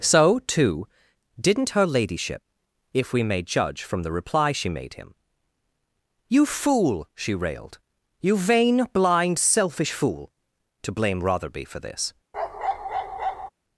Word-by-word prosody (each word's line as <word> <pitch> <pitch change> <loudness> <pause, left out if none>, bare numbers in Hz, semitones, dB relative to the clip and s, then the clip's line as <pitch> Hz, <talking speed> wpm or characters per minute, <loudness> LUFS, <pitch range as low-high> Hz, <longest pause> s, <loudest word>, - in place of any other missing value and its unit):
So, 170 +8 +7
too, - - 0 0.5
didn't 235 +9 +2
her 200 -1 +4
ladyship, 115 - -2 0.5
if 130 -1 -1
we 125 -1 +2
may 100 -5 -1
judge 85 - -2
from 90 - -5
the 80 - -6
reply 145 - 0
she 120 - -3
made 85 - -8
him. - - -18 1.1
"You 280 +5 +6
fool," 280 -3 +1
she - - -4
railed. - - -7 0.4
"You 200 +4 +2
vain, 235 +5 +4
blind, 175 -2 +3
selfish 165 -3 +3
fool! 70 -1 -3 0.5
To - - -6
blame 100 -5 -1
Rotherby 95 -1 -3
for - - -12
this. - - -5
165 Hz, 125 wpm, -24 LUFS, -, 1.1 s, So